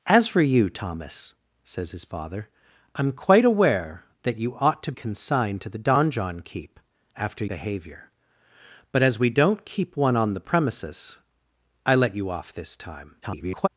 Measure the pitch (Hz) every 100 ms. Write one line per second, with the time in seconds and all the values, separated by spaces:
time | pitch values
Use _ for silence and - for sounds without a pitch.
0 | - 220 233 185 147 127 98 - 95 82
1 | 76 - - _ _ _ - - 87 90
2 | - 85 78 95 110 _ _ _ _ -
3 | 139 135 - 196 240 208 180 101 80 85
4 | _ _ 127 110 117 - 143 156 - 127
5 | 113 101 - 135 107 98 104 110 123 131
6 | 156 120 92 87 - 90 76 _ _ _
7 | _ - 104 - 104 90 104 101 82 76
8 | - _ _ _ _ _ - - _ 123
9 | 131 110 123 117 160 214 - - 175 -
10 | 135 120 110 101 - 170 139 - 80 73
11 | - - _ _ _ _ _ _ - 131
12 | 123 101 95 87 - - 80 - - 76
13 | 73 _ - 78 90 92 -